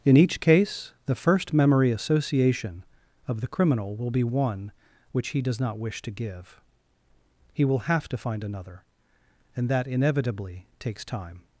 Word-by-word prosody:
In 135 Hz, -1 st, +8 dB
each 170 Hz, +5 st, +6 dB
case 170 Hz, +6 st, +4 dB
the 130 Hz, -, 0 dB
first 175 Hz, +4 st, +2 dB
memory 140 Hz, -4 st, +6 dB
association 125 Hz, -, 0 dB, 0.4 s
of 115 Hz, -4 st, -4 dB
the 125 Hz, -, -3 dB
criminal 120 Hz, -, 0 dB
will 120 Hz, +2 st, -5 dB
be 125 Hz, +1 st, +1 dB
one 120 Hz, -5 st, -2 dB, 0.4 s
which 125 Hz, -1 st, -2 dB
he 140 Hz, -, -1 dB
does 125 Hz, -3 st, -3 dB
not 120 Hz, -4 st, -3 dB
wish 110 Hz, -1 st, -7 dB
to 115 Hz, -, -9 dB
give. 95 Hz, -4 st, -10 dB, 0.9 s
He 145 Hz, -, +2 dB
will 135 Hz, -1 st, +2 dB
have 165 Hz, +4 st, -1 dB
to 125 Hz, -, -4 dB
find 110 Hz, -2 st, -6 dB
another, 95 Hz, -3 st, -10 dB, 0.7 s
and 125 Hz, -1 st, -2 dB
that 130 Hz, -1 st, 0 dB
inevitably 125 Hz, -9 st, -1 dB
takes 115 Hz, -5 st, -7 dB
time. 90 Hz, -7 st, -10 dB
125 Hz, 160 wpm, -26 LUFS, 105-140 Hz, 0.9 s, In